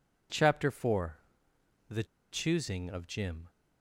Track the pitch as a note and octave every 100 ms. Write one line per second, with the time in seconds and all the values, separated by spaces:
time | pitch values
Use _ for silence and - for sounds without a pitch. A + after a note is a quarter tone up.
0 | _ _ _ - D3+ D3 C#3+ - B2 G#2
1 | E2+ - _ _ _ _ _ _ _ A2
2 | A2 _ _ - D#3+ E3+ - F#2 F2+ F2+
3 | F2 - F#2+ D#2+ E2+ _ _ _